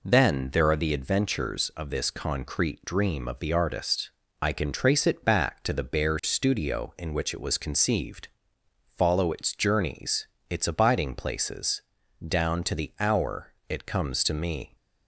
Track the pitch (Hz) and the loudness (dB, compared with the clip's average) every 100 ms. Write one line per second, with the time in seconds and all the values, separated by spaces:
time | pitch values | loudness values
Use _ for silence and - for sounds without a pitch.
0 | 101 123 123 69 65 85 78 78 78 73 | 4 6 6 2 0 4 4 4 2 0
1 | 65 98 104 - 58 52 - - 73 69 | 2 0 2 -2 -4 -4 -6 -6 -4 -4
2 | - - - 69 62 - 85 - - 87 | -4 -4 -4 -4 -4 -2 -2 -2 -2 0
3 | 202 69 62 64 78 85 82 - - - | 2 0 -4 -4 0 2 0 -2 -4 -6
4 | - _ _ _ 147 - 147 - 131 147 | -6 _ _ _ -4 0 -2 2 2 4
5 | 175 - - 104 65 - - - 67 78 | 2 0 2 2 2 -4 -4 -4 -2 0
6 | 78 78 - - 131 120 73 57 57 - | 0 0 -2 0 0 0 0 -4 -6 -8
7 | 82 76 - - 71 - - - - 110 | -4 -2 -4 -6 -4 -4 -2 0 0 0
8 | 73 101 - _ _ _ _ _ _ - | -2 -10 -18 _ _ _ _ _ _ 2
9 | 87 90 90 - - - 101 107 80 - | 4 4 2 0 -4 -2 0 2 0 -4
10 | - - - _ _ 85 - 80 110 120 | -6 -6 -6 _ _ -4 -2 2 4 4
11 | 71 62 - 57 - 50 - - _ _ | -2 -4 -6 -4 -6 -4 -6 -6 _ _
12 | _ _ 85 85 82 85 85 78 78 - | _ _ -2 0 2 0 0 -2 -4 -2
13 | 104 104 67 50 - _ _ 78 - 98 | 2 2 0 -4 -12 _ _ -8 -2 -2
14 | 76 65 - 78 85 76 - _ _ _ | 0 -2 -2 0 -2 -4 -8 _ _ _